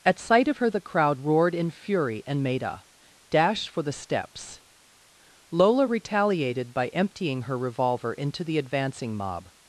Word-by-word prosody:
At 185 0 +5
sight 235 +6 +5
of 295 - 0
her 240 -2 +2
the 210 -2 -2
crowd 150 -8 +1
roared 160 +5 +3
in 170 -1 -1
fury 150 - -2
and 140 +1 -2
made 130 -1 -1
a. 110 - -7 0.4
dash 170 +7 +3
for 165 - -4
the 145 -2 -4
steps. - - -7 0.9
Lola 215 +11 +6
retaliated 195 - 0
by 125 -1 -1
emptying 175 -7 -2
her 130 +1 -4
revolver 125 -1 -1
into 145 +5 -5
the 160 -3 -2
advancing 135 -4 -3
mob. 95 -2 -7
150 Hz, 160 wpm, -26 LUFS, 130-185 Hz, 0.9 s, Lola